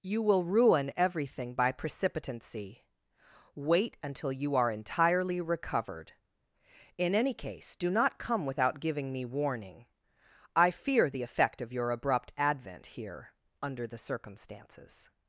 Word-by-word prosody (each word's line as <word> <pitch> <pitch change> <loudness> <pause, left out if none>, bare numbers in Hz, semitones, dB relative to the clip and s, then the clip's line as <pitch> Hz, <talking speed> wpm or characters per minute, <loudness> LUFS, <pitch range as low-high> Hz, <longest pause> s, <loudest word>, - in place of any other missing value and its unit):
You 210 +4 -1
will 200 -4 +5
ruin 175 - +5
everything 145 -9 -1
by 125 0 +3
precipitancy. 130 - -3 0.7
Wait 170 +10 +1
until 140 -1 -3
you 140 +2 -2
are 120 -2 +4
entirely 170 +11 +2
recovered; 150 - -3 0.8
in 180 +1 +1
any 240 +5 +3
case, - - -3
do 175 0 -1
not 220 +5 +3
come 225 -10 -1
without 135 +1 +1
giving 145 -4 -3
me 130 -1 -4
warning. 120 -5 -4 0.7
I 175 +1 +8
fear 250 - +2
the 130 -2 -5
effect 120 - +1
of 125 0 -8
your 120 -1 -1
abrupt 125 +1 0
advent 140 - -1
here - - -11 0.3
under 125 -4 -5
the 115 0 -12
circumstances. 105 -2 -5
140 Hz, 135 wpm, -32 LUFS, 125-175 Hz, 0.8 s, I